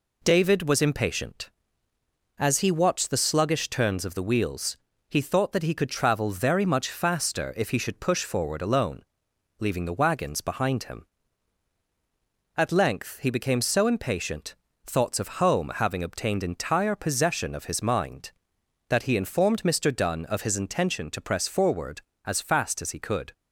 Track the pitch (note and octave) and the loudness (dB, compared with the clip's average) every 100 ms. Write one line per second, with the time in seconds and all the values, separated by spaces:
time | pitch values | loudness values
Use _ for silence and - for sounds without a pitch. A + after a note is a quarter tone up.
0 | _ _ - F3 F#3 G3 D#3 C#3+ D3 C#3 | _ _ 4 6 6 4 4 4 2 2
1 | F#2 - A1+ - - _ _ _ _ _ | -2 -2 -8 -12 -18 _ _ _ _ _
2 | _ _ _ - C#3+ C#3 G3 D#3+ F3+ - | _ _ _ -2 0 4 2 4 2 2
3 | - C3 - D#3 D#3 D#3 - - A2+ F#2 | -2 0 2 2 2 0 -2 0 2 2
4 | F#2 F2 F#2 A#2+ E2 C2+ - - _ _ | -4 -4 0 2 2 -2 -8 -8 _ _
5 | _ D3+ C#3 F3+ G3+ G3 D#3+ D#3+ C#3 - | _ -2 2 2 2 0 -2 -2 -4 2
6 | B2+ A2 G#2+ F#2 B2 F3+ G3 C3 - - | 2 2 0 0 2 2 2 0 -2 -2
7 | F3 E3+ - - C2+ C2+ A2 B2 - - | -2 0 -2 -4 -6 -4 -2 -2 -2 -4
8 | - F3+ - G2+ D#2 D2+ F2+ C3+ G2+ C2 | -2 -2 -2 -2 -2 -2 0 2 0 -4
9 | _ _ _ _ _ _ G#2+ F2 E2+ F2 | _ _ _ _ _ _ -2 -2 -4 0
10 | D#3 D#3 C#2+ D2+ - - C3 C3 - A#1+ | 0 0 -4 -4 -6 -2 -2 -2 -4 -14
11 | - _ _ _ _ _ _ _ _ _ | -16 _ _ _ _ _ _ _ _ _
12 | _ _ _ _ _ - D#3+ F3 F3 G2 | _ _ _ _ _ -2 2 4 4 0
13 | - - C3+ A#2 - B2 - G3 A3+ A#3 | -8 -4 -2 0 0 0 2 2 2 0
14 | - F2+ - D2+ - - _ _ - C3+ | -2 -2 -2 -6 -8 -20 _ _ -2 0
15 | A#2+ - G2+ - F3+ A#2+ C#2+ - G#2+ F2+ | 2 -2 -6 2 2 4 0 -2 0 0
16 | E2+ - A2+ G2+ F2+ E2+ - E3 G#3 G#3 | -6 -4 -2 0 -2 -6 0 0 0 -2
17 | D#3+ B2+ E3 - D#2+ D2 - F2 G#2+ A#2+ | -2 0 0 0 -6 -6 -6 -2 0 0
18 | C#2+ C2 - _ _ _ _ _ _ A#2+ | -2 -10 -18 _ _ _ _ _ _ 0
19 | - G#2+ F#2+ - G3 A3+ F3 D#3 D3+ B2+ | 2 0 2 2 2 2 0 2 0 0
20 | F2+ E2 D#2+ G#2 A2 G2 G2 - F#3 - | -2 -2 -4 -4 -2 -2 -2 -2 -2 -2
21 | D#2 - - F#2 - - F#3+ F#2+ C#2 D#2+ | -6 -10 -2 -2 0 2 2 2 -6 -10
22 | _ _ - G2 - D#3 A2+ - E2 E2 | _ _ -6 -6 0 0 0 -6 -6 -10
23 | - G2 B1 _ _ | -4 -4 -4 _ _